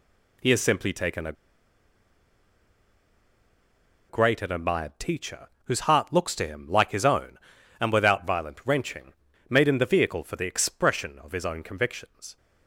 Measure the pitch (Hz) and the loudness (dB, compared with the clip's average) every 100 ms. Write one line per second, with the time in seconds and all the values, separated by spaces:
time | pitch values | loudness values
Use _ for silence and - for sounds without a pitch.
0 | _ _ _ _ 127 120 - 98 101 - | _ _ _ _ 2 2 2 0 -2 -4
1 | 87 87 80 76 _ _ _ _ _ _ | -4 -4 -10 -12 _ _ _ _ _ _
2 | _ _ _ _ _ _ _ _ _ _ | _ _ _ _ _ _ _ _ _ _
3 | _ _ _ _ _ _ _ _ _ _ | _ _ _ _ _ _ _ _ _ _
4 | _ - 113 110 92 87 85 85 78 _ | _ 2 2 2 -4 -4 -2 -2 -4 _
5 | - 165 - - - _ - 123 - 151 | -6 -6 -8 -14 -20 _ -6 -4 2 2
6 | - 165 - - 78 76 71 101 104 104 | 4 -2 -2 -6 -8 -8 0 2 2 2
7 | 131 107 65 - - - _ _ 117 107 | 2 2 -2 -20 -20 -20 _ _ 0 4
8 | 104 98 90 87 76 76 120 143 - - | 4 4 0 -2 -4 -8 -2 -2 -2 -12
9 | 65 _ _ _ _ 127 147 135 127 190 | -18 _ _ _ _ 4 4 2 2 2
10 | 117 87 - - 92 - - _ - - | 2 -2 -8 -8 -6 -2 -4 _ 0 0
11 | 80 69 76 90 85 80 - 95 123 - | -10 -14 -10 -6 -6 -8 -10 -4 -4 -4
12 | - _ - - _ _ | -18 _ -20 -20 _ _